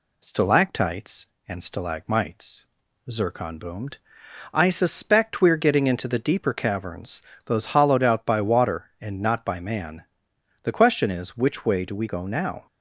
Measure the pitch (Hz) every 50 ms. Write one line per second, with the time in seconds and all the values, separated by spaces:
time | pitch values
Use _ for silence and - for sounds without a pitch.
0 | _ _ _ _ - - - - 98 95 107 156 190 - - - 104 92 87 98
1 | - - - - - _ _ _ _ - 92 87 - - - 101 87 85 80 80
2 | _ - 110 110 95 - - _ - - - - - _ _ _ _ _ _ _
3 | _ - 113 117 101 87 - - 87 82 82 80 90 87 85 95 123 143 - _
4 | _ _ - - - - - - - - - 147 170 185 175 - 185 170 - -
5 | - _ 208 220 220 - - - 190 175 165 156 160 151 143 147 139 131 127 -
6 | - 120 123 117 - - 170 196 - - 165 - - 117 101 95 98 90 85 87
7 | 90 - - - _ - - - - - 120 110 104 - - 147 147 143 139 123
8 | 131 123 113 110 _ - 113 107 104 104 117 120 123 110 87 80 - _ _ _
9 | 107 107 98 95 104 110 117 110 _ - 90 87 87 98 113 104 87 78 78 80
10 | - _ _ _ _ _ _ _ _ _ _ - _ 120 - - 226 240 - -
11 | - 104 92 87 90 - - 113 120 143 - - - 117 101 92 92 - 101 101
12 | 113 110 - 90 90 95 107 143 185 117 87 - - _ _ _